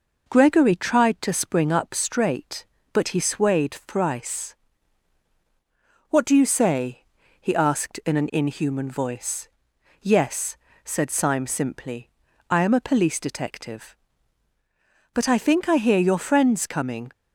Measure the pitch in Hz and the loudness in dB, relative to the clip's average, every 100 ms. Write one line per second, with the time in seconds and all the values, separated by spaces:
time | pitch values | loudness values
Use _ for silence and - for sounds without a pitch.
0 | _ _ _ 247 285 330 262 180 - 240 | _ _ _ 4 6 6 4 2 0 2
1 | 233 214 - - - 175 151 165 - - | 2 0 -4 -4 -2 0 2 0 -2 -6
2 | - - 208 127 _ - - _ _ - | -4 -2 -2 -2 _ -16 -16 _ _ -2
3 | - 180 - - 208 180 143 - - 196 | 0 -2 -2 0 2 2 0 -6 -8 -2
4 | 175 120 - - - _ _ _ _ _ | -2 -2 -8 -10 -10 _ _ _ _ _
5 | _ _ _ _ _ _ _ _ _ _ | _ _ _ _ _ _ _ _ _ _
6 | _ 302 240 277 262 - 214 135 127 123 | _ 0 4 4 4 2 2 2 -2 -8
7 | _ _ _ _ - 170 151 - - - | _ _ _ _ -2 2 2 0 -6 -6
8 | - 151 147 160 143 - 143 135 135 131 | -2 -2 0 -2 -2 -2 -4 -4 -6 -4
9 | 127 120 - - - _ _ _ _ _ | -6 -6 -10 -10 -12 _ _ _ _ _
10 | 196 208 131 - - - _ _ - - | 2 2 2 -6 -10 -12 _ _ -8 -4
11 | 143 - 147 135 131 - 135 - 139 120 | -4 -2 0 0 -4 -4 -4 -6 -12 -14
12 | - _ _ _ _ 170 185 247 - 254 | -14 _ _ _ _ 0 2 0 2 0
13 | 165 - 139 - 135 - - 110 - _ | 0 -2 -10 -8 -10 -10 -14 -14 -16 _
14 | _ _ _ _ _ _ _ _ _ _ | _ _ _ _ _ _ _ _ _ _
15 | _ - 247 233 - 330 349 311 226 196 | _ -4 0 0 2 0 2 2 4 2
16 | 180 185 - 285 262 220 - 160 127 117 | 2 0 2 2 4 0 -4 -6 -6 -8
17 | 120 _ _ | -12 _ _